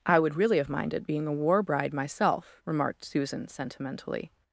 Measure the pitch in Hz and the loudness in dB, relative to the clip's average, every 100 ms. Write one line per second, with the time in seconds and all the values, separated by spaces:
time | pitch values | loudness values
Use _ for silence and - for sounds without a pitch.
0 | - 170 156 151 220 180 139 139 156 - | 6 6 4 2 2 2 0 -2 -2 -4
1 | - 151 151 147 151 196 196 143 143 143 | -2 -2 -2 0 2 2 2 -2 0 -4
2 | 143 - 196 107 - - - 156 131 - | -6 2 2 2 -4 -14 -4 0 0 -4
3 | - 151 139 - - - 135 - 135 - | -4 -2 -2 -4 -8 -8 -10 -8 -8 -8
4 | - - 165 _ _ | -6 -6 -8 _ _